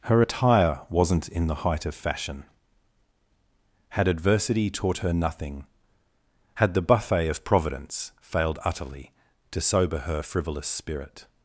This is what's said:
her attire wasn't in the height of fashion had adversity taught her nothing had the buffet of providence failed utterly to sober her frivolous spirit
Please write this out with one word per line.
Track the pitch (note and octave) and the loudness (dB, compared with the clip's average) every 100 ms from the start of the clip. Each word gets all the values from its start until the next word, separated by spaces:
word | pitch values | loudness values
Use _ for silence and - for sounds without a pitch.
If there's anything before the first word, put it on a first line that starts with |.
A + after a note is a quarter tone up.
her | - A2+ | 4 4
attire | A2+ - B2+ A2+ E2+ C2+ - | 4 2 4 6 4 0 -2
wasn't | E2 E2 F2 - | 2 4 2 0
in | E2+ E2 | -2 -2
the | D#2 | 0
height | F2+ D#2+ | -2 -2
of | D#2+ | -4
fashion | - E2 - - C#2 - _ _ _ _ _ _ _ _ _ _ _ _ _ _ | -6 -6 -6 -8 -12 -16 _ _ _ _ _ _ _ _ _ _ _ _ _ _
had | - F#2 | 0 2
adversity | E2 F2 G#2+ - A2 G#2 | 2 2 2 2 0 0
taught | - F#2+ F2 | 0 -2 0
her | F2+ | 0
nothing | E2+ D#2+ - D2+ C#2 C#2 _ _ _ _ _ _ _ _ | 0 0 -4 -10 -10 -16 _ _ _ _ _ _ _ _
had | - G#2 | -2 2
the | F2+ | 2
buffet | E2+ A#2 - F#2 D#2+ | 4 2 4 0 0
of | D2+ | -2
providence | - G2 D#2 C2 C2+ - - _ | 2 2 2 -6 -12 -12 -12 _
failed | _ E2+ D#2+ D#2+ - | _ -2 0 -2 -4
utterly | - C2+ C#2 - _ _ _ _ | -6 -10 -14 -16 _ _ _ _
to | F#2 | -6
sober | - G2 F2+ D#2 | 0 2 0 -2
her | E2 D#2 | -4 -6
frivolous | - F#2 D#2 C#2+ - | -4 -4 -4 -8 -8
spirit | - - D2+ - - - _ | -10 -8 -8 -10 -18 -20 _